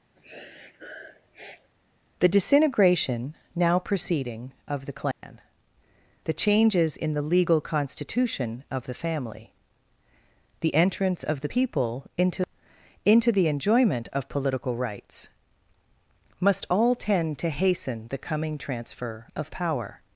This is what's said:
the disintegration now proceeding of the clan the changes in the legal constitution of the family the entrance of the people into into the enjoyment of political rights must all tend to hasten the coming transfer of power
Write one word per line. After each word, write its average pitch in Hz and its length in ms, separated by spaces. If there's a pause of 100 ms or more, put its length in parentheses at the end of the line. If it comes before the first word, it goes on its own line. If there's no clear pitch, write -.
(2250)
the 175 80
disintegration 180 1080 (180)
now 175 240
proceeding 131 720 (140)
of 135 200
the 139 60
clan 120 460 (880)
the 165 80
changes 208 640
in 156 160
the 147 80
legal 160 400
constitution 143 1080
of 131 160
the 123 80
family 127 580 (1080)
the 170 120
entrance 185 480
of 143 200
the 147 80
people 135 720
into 180 260 (640)
into 226 260
the 190 160
enjoyment 156 640
of 135 160
political 131 480
rights - 540 (1080)
must 190 300
all 226 260
tend 170 440
to 170 100
hasten 135 640
the 135 80
coming 156 400
transfer 117 760
of - 160
power 147 520 (140)